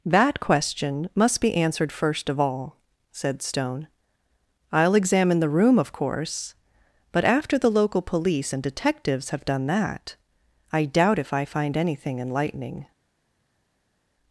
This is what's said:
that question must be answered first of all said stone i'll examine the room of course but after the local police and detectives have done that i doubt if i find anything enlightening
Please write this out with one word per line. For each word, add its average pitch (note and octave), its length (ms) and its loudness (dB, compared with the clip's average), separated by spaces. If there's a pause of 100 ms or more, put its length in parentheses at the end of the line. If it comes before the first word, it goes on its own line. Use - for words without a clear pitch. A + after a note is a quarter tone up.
that G#3 340 4
question D3 720 -2
must A3+ 280 2
be A3+ 120 2
answered D#3+ 380 0
first - 360 -2
of C#3 120 -2
all C3+ 360 -2 (360)
said C3+ 320 -6
stone C3 440 -6 (840)
i'll E3 240 4
examine F#3 460 4
the D#3 80 2
room G#3 280 6
of D#3+ 140 0
course - 640 -6 (560)
but F3 140 0
after C4+ 340 2
the B3 100 4
local G#3 320 2
police E3 540 -2
and C3+ 100 -6
detectives C#3+ 680 -4
have C#3 140 -6
done C3+ 220 -2
that E3+ 500 -4 (560)
i D#3 140 0
doubt F3 320 4
if C#3 160 -4
i C#3+ 100 -2
find D3 320 -4
anything D3+ 420 -2
enlightening C3 680 -6 (1500)